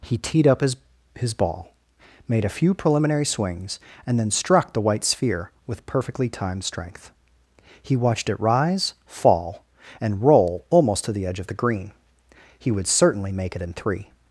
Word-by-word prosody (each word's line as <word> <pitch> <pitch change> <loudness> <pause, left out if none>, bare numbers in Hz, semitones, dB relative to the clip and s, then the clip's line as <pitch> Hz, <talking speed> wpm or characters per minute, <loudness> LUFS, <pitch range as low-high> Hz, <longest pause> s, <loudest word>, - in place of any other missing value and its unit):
He 120 - -3
teed 155 +5 +2
up 130 -2 +5
his 135 -2 +1 0.4
his 120 -2 -3
ball, 85 - -4 0.5
made 115 -3 0
a 100 - -4
few 170 +4 +3
preliminary 150 -4 +1
swings 95 -7 -3 0.3
and 120 -1 +1
then 110 -2 -1
struck 180 - +3
the 110 - -1
white 105 0 0
sphere - - 0 0.2
with - - -9
perfectly 125 -2 -3
timed 95 -4 -7
strength. - - -8 0.7
He 135 - 0
watched 120 -3 0
it 105 -2 -3
rise, 150 - +2
fall 85 0 +1 0.4
and 105 -3 -3
roll 90 - +5
almost 165 - +4
to 115 - -3
the 100 -2 -5
edge 90 +1 -6
of 95 - -9
the - - -8
green. 105 -4 -3 0.7
He 125 - -2
would 95 -3 -4
certainly 100 - +3
make 95 -1 -6
it 90 - -7
in 85 0 -9
three. - - -6
110 Hz, 175 wpm, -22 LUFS, 95-135 Hz, 0.7 s, up